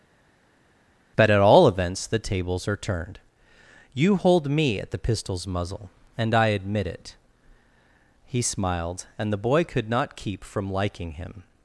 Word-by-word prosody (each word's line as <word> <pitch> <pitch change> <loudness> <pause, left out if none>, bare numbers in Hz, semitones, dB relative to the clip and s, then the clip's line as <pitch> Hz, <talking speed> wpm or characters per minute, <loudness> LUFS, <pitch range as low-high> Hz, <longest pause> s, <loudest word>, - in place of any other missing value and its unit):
But 110 -1 +6
at 105 - +6
all 165 - +9
events 90 -2 -1
the 115 - -1
tables 90 -3 -5
are 105 -1 -1
turned. 90 -5 -7 0.7
You 185 +9 +3
hold 180 -4 +3
me 140 -8 +1
at - - -12
the - - -6
pistol's 100 -6 -4
muzzle 95 +2 -7 0.3
and 115 0 -1
I 110 -1 +5
admit 100 -1 -2
it." - - -13 1.1
He 120 - -3
smiled 90 -4 -3
and 105 -1 -4
the 105 - -2
boy 140 - +2
could 125 -9 -4
not 120 +1 -1
keep 100 -4 -9
from 100 -2 -6
liking 95 -4 -5
him. - - -15
105 Hz, 155 wpm, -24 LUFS, 95-115 Hz, 1.1 s, all